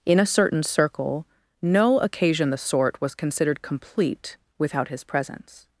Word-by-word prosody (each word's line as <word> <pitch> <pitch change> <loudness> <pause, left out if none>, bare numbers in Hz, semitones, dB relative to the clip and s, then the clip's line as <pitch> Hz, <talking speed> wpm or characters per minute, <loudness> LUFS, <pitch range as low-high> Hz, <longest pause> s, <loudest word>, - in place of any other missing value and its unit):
In 175 +2 +6
a 200 - +5
certain 195 -6 +3
circle 150 0 0 0.3
no 210 +9 +5
occasion 165 - +1
the 135 - -1
sort 130 0 0
was 140 -2 -3
considered 150 -1 -1
complete 140 -3 -4 0.2
without 140 -4 -1
his 125 - -10
presence. 140 - -7
155 Hz, 145 wpm, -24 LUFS, 140-175 Hz, 0.3 s, In